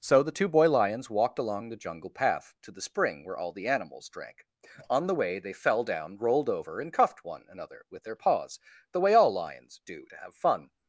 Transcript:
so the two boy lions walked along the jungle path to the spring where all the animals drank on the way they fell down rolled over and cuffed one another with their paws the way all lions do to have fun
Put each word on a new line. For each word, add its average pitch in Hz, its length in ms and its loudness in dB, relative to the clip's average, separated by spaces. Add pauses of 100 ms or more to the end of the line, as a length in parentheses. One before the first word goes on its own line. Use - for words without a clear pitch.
so 139 200 6
the 151 80 -4
two 196 160 0
boy 160 200 6
lions 120 440 2
walked 113 260 0
along 107 320 -4
the 113 60 -10
jungle 85 340 -10
path 101 540 -2
to - 80 -18
the 87 100 -16
spring 92 420 -4
where 87 140 -8
all 87 160 -6
the 98 140 -8
animals 82 420 -4
drank - 380 -16 (420)
on 139 160 2
the 190 80 -2
way 98 260 -2
they 95 140 -10
fell 120 300 0
down 85 340 -6
rolled 120 320 0
over 87 300 -6
and 151 120 -8
cuffed - 320 2
one 82 240 -12
another - 440 -16
with 92 140 -16
their 110 120 -8
paws 104 440 0 (320)
the 180 80 -2
way 196 140 4
all 202 160 8
lions 73 540 -8
do 80 240 -14
to - 80 -20
have 92 180 -18
fun 90 360 -2 (180)